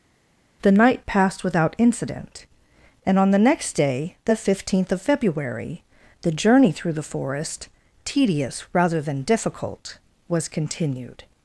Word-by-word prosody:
The 200 - +6
night 235 +5 +5
passed 190 -2 +1
without 170 -4 0
incident, 235 0 -1 0.6
and 190 0 +4
on 195 0 +4
the 200 - +5
next 285 +8 +3
day, 145 +2 -2
the 225 0 +3
fifteenth 195 -2 -1
of 185 - -2
February, 175 - -2 0.4
the 170 - -1
journey 220 - +5
through 165 +2 -5
the 155 -1 -8
forest, 140 +4 -6 0.4
tedious 190 - -1
rather 175 -2 +2
than 140 -3 -5
difficult, 225 +9 -3 0.3
was 170 -2 -2
continued. 150 -6 -6
180 Hz, 130 wpm, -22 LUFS, 155-210 Hz, 0.6 s, The